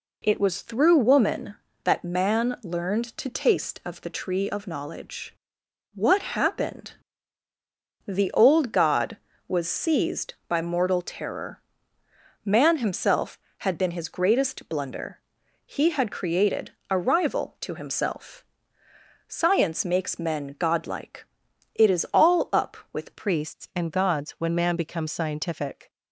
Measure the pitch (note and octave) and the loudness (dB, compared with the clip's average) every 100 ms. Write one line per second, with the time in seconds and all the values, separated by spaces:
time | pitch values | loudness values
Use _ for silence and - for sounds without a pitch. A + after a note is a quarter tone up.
0 | _ _ - G#3 G3 - - A3+ D#4+ E4+ | _ _ 0 2 0 -2 -8 2 6 6
1 | A3 C#4 F#3 - F#3 - _ _ - E3 | 6 6 4 0 -8 -14 _ _ 0 0
2 | F3 F3+ F#3+ A3 A#3+ - E3 E3+ F3 G#3+ | 0 0 0 0 -2 -4 -6 -4 -2 -2
3 | A#3 - B3+ - B3+ E3+ - - - - | -4 -8 -8 0 2 2 -2 -10 -12 -10
4 | E3+ - - F#3 G3 G3+ G3 D3+ D3 F3 | -10 -8 -4 -2 -2 -4 -6 -8 -8 -10
5 | - - - _ _ _ _ _ _ G3+ | -12 -12 -14 _ _ _ _ _ _ -2
6 | A3 F#4+ - A3 C#4+ - D#3+ - - - | 2 2 0 -2 -2 -2 -6 -6 -16 -18
7 | _ _ _ _ _ _ _ _ _ _ | _ _ _ _ _ _ _ _ _ _
8 | - F#3 G3 - A#3+ D#4 B3 G3+ D#3 C3+ | -6 -2 0 6 6 6 2 2 2 2
9 | A2+ - _ _ _ F3+ E3+ - - D4+ | -2 -8 _ _ _ -2 -2 -4 0 0
10 | E3 - - - _ E3 E3+ F3 F3+ F3+ | 0 -4 -10 -14 _ -4 -2 -2 0 0
11 | - - C3+ F2 F2+ - _ _ _ _ | -4 -10 -8 -6 -8 -12 _ _ _ _
12 | _ _ _ _ G3 G#3 D4 D#4+ A3+ E3+ | _ _ _ _ 0 4 4 2 -2 0
13 | G#3 D#3 - - _ _ G3 E3+ F3+ F3 | 0 0 -2 -10 _ _ -6 -2 -2 -4
14 | D#3+ - F3+ A#3+ C4+ - - D3+ C3+ - | -8 -2 2 2 0 -6 -6 -4 -4 -6
15 | - - _ _ _ _ _ - D#4+ D#4 | -10 -12 _ _ _ _ _ 0 0 2
16 | A3 - E3+ F3 G3+ - - _ _ F#3 | -2 -2 -2 2 2 0 -6 _ _ -2
17 | F#3 E4 D#4+ - - _ - D#3+ D3 - | 2 2 2 -2 -4 _ -10 -8 -6 -2
18 | C3+ - - - _ _ _ _ _ - | -2 -4 -12 -20 _ _ _ _ _ -20
19 | - _ _ - E4+ F#4+ F3+ E3 F3 F3+ | -20 _ _ -2 2 2 2 0 0 0
20 | - - E3 D3+ C#3+ C#3+ E3 C#3 - F#2+ | -2 -4 -4 -4 -6 -4 0 0 -2 -8
21 | - - - _ _ _ _ - G#3+ F3+ | -10 -20 -20 _ _ _ _ 2 4 4
22 | - - E4 F4+ - F#3 - - - D#3 | 2 4 6 4 2 0 -2 -12 -8 -8
23 | D#3+ - G#3+ D#3+ D#3 - - F3+ E3+ F#3 | -8 -8 -2 -2 -4 -12 -8 -4 -2 0
24 | F#3+ D#3 D3+ - E3 E3+ F3 E3+ D#3+ E3+ | 0 0 -4 -4 -2 0 0 0 -2 -4
25 | D#3+ - D#3 D3+ - D#3+ C#3+ - - _ | -4 -4 -4 -2 -4 -4 -6 -6 -20 _
26 | _ | _